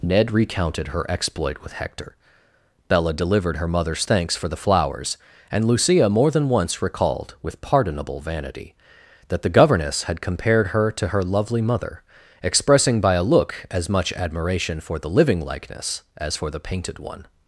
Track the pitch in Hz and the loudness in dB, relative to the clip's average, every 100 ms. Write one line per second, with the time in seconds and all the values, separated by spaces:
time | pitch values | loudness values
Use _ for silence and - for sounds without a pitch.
0 | 87 95 117 107 113 - 82 76 73 85 | 2 2 2 2 0 0 -2 -2 -6 -6
1 | - 87 - - 69 67 - - - - | -4 -4 -4 -4 -4 -6 -12 -10 -10 -10
2 | - _ _ _ _ _ _ _ _ 90 | -16 _ _ _ _ _ _ _ _ 2
3 | 82 78 87 101 87 76 82 85 82 78 | 2 -2 0 2 0 -2 -2 0 -2 -4
4 | - 104 82 - 87 - - 92 73 64 | 0 0 0 -4 -6 -4 2 2 2 -4
5 | - - _ - _ 101 113 120 - 180 | -8 -10 _ -20 _ 0 2 2 4 4
6 | 110 104 151 151 143 120 85 - 95 - | 4 4 2 2 2 2 0 -2 -6 0
7 | 87 64 - - 80 - - 143 95 73 | 0 0 -8 -10 -12 -12 0 2 2 -4
8 | 67 67 76 80 67 - - _ _ - | -8 -8 -6 -6 -8 -12 -18 _ _ -20
9 | - _ _ 90 92 82 156 101 71 - | -20 _ _ -2 4 6 8 6 0 -4
10 | - 82 - 90 110 113 95 110 107 - | -4 -6 -4 -2 2 2 2 0 0 -2
11 | 101 101 90 98 107 117 110 120 - - | -2 0 0 0 0 -2 0 -2 -4 -12
12 | _ - _ _ 90 - - 139 - 117 | _ -20 _ _ -4 -2 4 4 6 4
13 | 98 90 92 165 82 - - 92 85 95 | 4 4 4 4 2 -6 -6 -6 0 -2
14 | 90 - 87 82 85 92 - 80 - 80 | -2 -4 -4 -2 -2 -2 -4 -6 -8 -8
15 | 78 104 151 90 69 69 - - - - | 0 2 4 2 -2 -8 -12 -10 -10 -10
16 | _ - 76 - 76 76 - 92 85 76 | _ -10 -8 -6 -6 -6 -6 -6 -6 -10
17 | 76 - - _ | -14 -14 -18 _